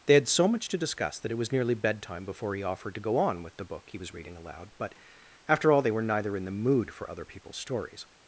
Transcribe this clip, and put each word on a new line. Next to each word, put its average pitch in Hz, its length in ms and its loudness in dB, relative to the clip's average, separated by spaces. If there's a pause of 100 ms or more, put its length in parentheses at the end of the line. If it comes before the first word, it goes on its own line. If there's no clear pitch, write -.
They 143 100 8
had 139 120 6
so 180 200 6
much 226 220 0
to 185 80 -2
discuss 143 420 -4
that 113 120 -6
it 117 60 -2
was 117 140 -2
nearly 123 240 2
bedtime 107 500 -4
before 98 300 -4
he 98 80 -4
offered 95 320 -4
to 107 60 -8
go 110 160 0
on 123 260 0
with 82 140 -14
the 98 80 -8
book 80 240 -12
he - 80 -12
was 90 180 -10
reading 85 240 -14
aloud, 82 400 -14
but - 180 -6 (520)
after 156 240 6
all 143 100 8
they 123 100 4
were 110 120 0
neither 104 340 0
in 92 80 -4
the 95 60 -6
mood 110 420 2
for - 160 -12
other 85 160 -10
people's - 320 -16
stories. - 480 -6 (220)